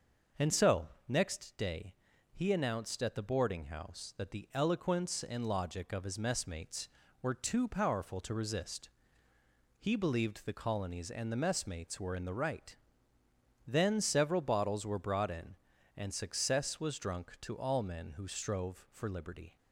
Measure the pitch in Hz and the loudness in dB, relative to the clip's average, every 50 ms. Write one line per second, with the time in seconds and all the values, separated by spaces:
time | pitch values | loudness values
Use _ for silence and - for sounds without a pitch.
0 | _ _ _ _ _ _ _ - 143 151 - - 214 180 110 82 85 - - - | _ _ _ _ _ _ _ 2 2 4 6 8 8 8 8 6 2 -6 -14 -18
1 | _ - 120 156 196 - - - - - _ - 107 92 82 82 - 92 - _ | _ 0 2 2 2 2 -2 -10 -10 -16 _ -2 -2 -2 -2 -4 -8 -12 -16 _
2 | _ _ _ _ _ _ - - 170 196 202 175 143 120 113 117 110 - - - | _ _ _ _ _ _ -6 -2 2 2 4 4 2 2 0 -2 -2 -4 -4 -2
3 | 127 110 - - 101 101 127 131 127 110 95 82 78 71 80 76 85 - - - | -2 -2 0 -4 -2 0 2 4 4 2 2 -4 -6 -6 -6 -8 -8 -8 -10 -12
4 | - - - - 101 - - 104 - _ - 131 147 165 180 170 - 185 180 175 | -12 -12 -8 -8 -8 -6 -6 -10 -10 _ 0 2 2 2 2 2 2 0 0 0
5 | 180 175 - - - - 120 120 120 110 101 95 90 82 - 95 87 - 104 95 | 0 -2 -4 -6 -4 -4 -4 -2 0 2 2 0 0 -2 -4 -6 -6 -4 -4 -4
6 | 90 98 95 110 107 120 127 - - 101 85 78 85 - - - - - _ - | -4 -4 -4 -2 0 0 0 0 -2 -4 -6 -8 -8 -8 -8 -10 -10 -10 _ -20
7 | - - _ _ - 127 123 - - - - 240 254 226 - 180 214 170 120 95 | -20 -20 _ _ -2 -2 -2 0 -2 0 2 2 2 2 0 0 2 2 2 0
8 | 87 - 95 92 - - 110 110 110 107 110 92 78 - - - - - _ _ | -2 -4 -6 -8 -4 -2 -2 0 0 0 0 -2 -2 -4 -10 -10 -12 -16 _ _
9 | _ _ _ _ _ _ _ _ _ _ _ _ _ _ _ _ - 196 233 220 | _ _ _ _ _ _ _ _ _ _ _ _ _ _ _ _ 0 0 2 2
10 | 196 160 123 117 113 107 104 - - - 101 - - 117 110 104 95 87 87 87 | 2 4 4 4 2 2 -2 -4 -6 -6 -6 -2 0 0 2 2 0 -2 -4 -4
11 | 85 90 - 113 117 113 113 120 151 185 185 - - 101 87 85 82 - - - | -6 -6 -6 -4 -2 -2 0 2 2 2 0 0 -2 -4 -6 -6 -6 -8 -8 -6
12 | 101 90 92 90 90 92 92 113 147 160 117 - - - - _ _ _ _ _ | -4 -2 -2 -2 -2 -4 -2 -2 -2 -2 -4 -6 -12 -18 -20 _ _ _ _ _
13 | _ _ _ _ _ _ _ _ _ _ _ _ - - 117 151 180 202 220 214 | _ _ _ _ _ _ _ _ _ _ _ _ -8 2 4 4 4 6 4 2
14 | 202 - - 147 151 147 175 180 147 - 117 104 101 101 104 104 104 107 104 98 | 2 4 4 4 4 6 2 0 4 4 4 4 4 4 2 0 0 0 -2 0
15 | - 101 98 98 104 95 85 82 - - 98 _ _ _ _ _ _ _ _ - | 2 2 2 2 2 2 -2 -6 -8 -12 -16 _ _ _ _ _ _ _ _ -6
16 | 101 98 95 - 107 90 - - - - 131 143 143 - - - 156 156 139 - | -6 -4 -4 -4 -6 -4 -2 -2 2 2 2 2 2 -2 -4 -2 -2 -4 -2 -2
17 | - 98 90 90 90 - - - - - 113 - 131 131 135 131 107 92 85 82 | -2 -2 -2 -2 -6 -10 -14 -12 -8 -8 -6 -4 0 0 2 2 0 0 -4 -4
18 | 85 87 76 87 98 92 - - - - 104 92 90 92 92 - - _ _ - | -6 -8 -8 -8 -8 -6 -6 -6 -2 0 0 0 0 -2 -4 -8 -18 _ _ -6
19 | - 107 92 87 80 90 87 - 82 85 _ _ _ _ | -4 -4 -4 -4 -6 -8 -10 -10 -14 -16 _ _ _ _